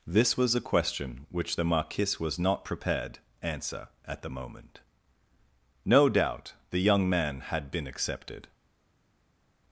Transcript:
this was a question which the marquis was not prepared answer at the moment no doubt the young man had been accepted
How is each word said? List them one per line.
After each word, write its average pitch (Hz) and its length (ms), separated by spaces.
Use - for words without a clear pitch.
this 107 300
was 123 200
a 120 60
question 71 680
which - 280
the 85 100
marquis 85 540
was 80 200
not 92 240
prepared 78 560
answer 71 480
at 71 140
the - 80
moment 58 500
no 131 240
doubt 78 420
the 92 100
young 98 280
man 78 320
had 71 320
been 82 140
accepted - 640